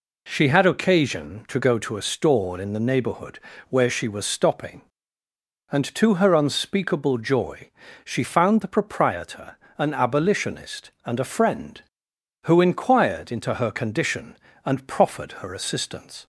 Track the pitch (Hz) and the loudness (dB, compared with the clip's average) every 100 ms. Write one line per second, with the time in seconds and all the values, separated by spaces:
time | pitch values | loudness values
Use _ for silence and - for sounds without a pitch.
0 | _ _ - - 147 165 185 - - 180 | _ _ -10 0 4 6 4 2 2 2
1 | 135 87 73 101 - 131 127 113 - 104 | 2 -4 -10 -14 -6 0 2 2 -2 -6
2 | - - 165 123 92 90 101 107 117 131 | -6 0 2 2 0 -6 -6 -2 0 0
3 | 113 - - - - - - 131 123 - | -2 -8 -12 -16 -20 -20 -2 2 2 0
4 | 117 101 - - 170 - - - _ _ | -4 -4 -6 0 0 0 -12 -16 _ _
5 | _ _ _ _ _ _ _ 143 131 - | _ _ _ _ _ _ _ -4 -2 0
6 | 220 175 196 165 147 - - 196 - 160 | 2 4 4 4 2 -2 -2 -4 -2 -2
7 | 139 123 110 131 78 69 - _ - - | 0 -2 0 -2 -2 -10 -20 _ -20 -20
8 | - - 123 - 180 220 - - 208 - | -8 -6 0 4 4 4 2 -2 -2 0
9 | 143 87 85 - - - _ - 147 135 | 0 0 -10 -14 -18 -20 _ -4 -4 0
10 | 123 143 175 202 - 69 - - - _ | 0 2 2 0 -4 -8 -14 -16 -16 _
11 | - 120 131 - 226 120 73 - _ _ | -6 -4 -4 0 0 0 -10 -16 _ _
12 | _ _ _ _ - 170 180 175 - 254 | _ _ _ _ 4 6 6 2 2 4
13 | 139 82 82 117 - 107 117 - 110 110 | 4 -2 -6 -6 -4 -2 -2 -2 -4 -2
14 | 147 - - - _ _ - 135 - - | -2 -4 -10 -20 _ _ -4 -4 -4 0
15 | 196 - - - 92 95 - 135 - - | 0 0 -14 -12 -12 -8 -6 -6 -6 -10
16 | - - | -14 -20